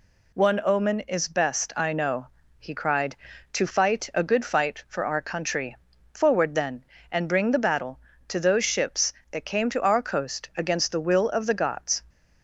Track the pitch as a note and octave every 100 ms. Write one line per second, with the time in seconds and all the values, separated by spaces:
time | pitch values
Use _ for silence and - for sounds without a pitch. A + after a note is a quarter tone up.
0 | _ _ _ - G3+ G3+ - G3+ G#3 G#3+
1 | - F3+ - F3 D#3 - - - D#3+ D#3
2 | D3 B2+ C3 _ _ _ - D3 D#3 C#3+
3 | C#3+ - - - - - F#3 - F#3+ A3
4 | - F3 E3+ A#3+ A#3 D#3 D3 - - -
5 | C#3 D3+ - E3+ D#3+ D#3 B2+ A#2 _ _
6 | - - D#4 G#3+ D#3+ D3+ C#3 B2 _ -
7 | - E3+ E3+ F3+ G#3+ C4 G#3+ D3+ B2+ C3
8 | - _ - F3+ F3 G#3 A3+ - D3 -
9 | - - _ D#3+ - G#3 A#3 A#3 F#3+ A3+
10 | A#3+ D#3+ C#3 - - - E3+ E3+ - E3+
11 | D#3+ F#3 G#3+ - A3 G#3 D3+ A#2+ - -
12 | - _ _ _